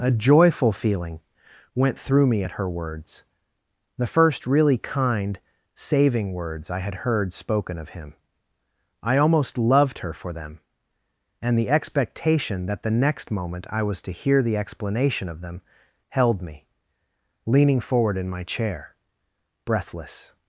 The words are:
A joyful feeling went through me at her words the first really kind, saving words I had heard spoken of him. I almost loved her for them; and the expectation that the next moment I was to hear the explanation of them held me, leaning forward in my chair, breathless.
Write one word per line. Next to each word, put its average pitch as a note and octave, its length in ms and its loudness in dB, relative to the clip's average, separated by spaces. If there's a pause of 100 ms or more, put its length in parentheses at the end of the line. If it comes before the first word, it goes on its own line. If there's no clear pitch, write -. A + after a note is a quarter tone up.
A B2+ 60 2
joyful C3 600 6
feeling F2 480 -2 (560)
went C3 200 2
through C#3 300 2
me A2+ 180 2
at F#2 120 -4
her F#2+ 160 -4
words E2 560 -8 (720)
the A#2+ 100 -2
first D#3+ 400 2
really C#3+ 320 4
kind, A2 640 -2 (340)
saving A#2+ 600 0
words E2 360 -6
I F#2 120 -4
had F#2+ 220 -6
heard G#2 300 0
spoken G2+ 460 -4
of D#2 180 -12
him. D2+ 160 -12 (880)
I B2 160 2
almost D3+ 400 2
loved C3 420 4
her E2 140 -6
for F2 200 -8
them; D#2 260 -10 (840)
and A#2+ 160 0
the A2+ 120 0
expectation B2+ 960 0
that G2+ 180 -4
the A2 80 0
next C3 400 0
moment F2+ 380 -4
I G#2+ 140 -4
was G#2 180 -2
to F#2+ 100 -8
hear C3+ 320 2
the A2+ 140 0
explanation G#2 720 -2
of D#2+ 100 -8
them F2 220 -10 (480)
held A#2+ 320 0
me, D#2 240 -12 (800)
leaning C#3 340 4
forward A2+ 380 0
in F#2 120 -4
my F2+ 140 -6
chair, F#2 540 -6 (680)
breathless. - 680 -6 (160)